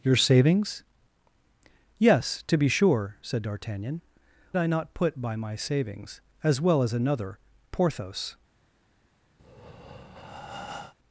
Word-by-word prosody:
"Your 130 -1 +4
savings?" 150 - +5 1.2
"Yes, 225 -1 +4
to 165 - +3
be 145 -2 +3
sure," 120 - +2
said 120 -5 -5
D'Artagnan: 110 +7 -8 0.5
"I 170 -2 +1
not 160 -1 -2
put 160 -6 -2
by 115 -2 -5
my 110 -1 -7
savings, 105 -6 -6 0.2
as 150 -2 +2
well 165 -7 +3
as 120 -1 -2
another, 120 -5 -3 0.3
Porthos?" 120 - -3
130 Hz, 105 wpm, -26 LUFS, 110-160 Hz, 1.2 s, savings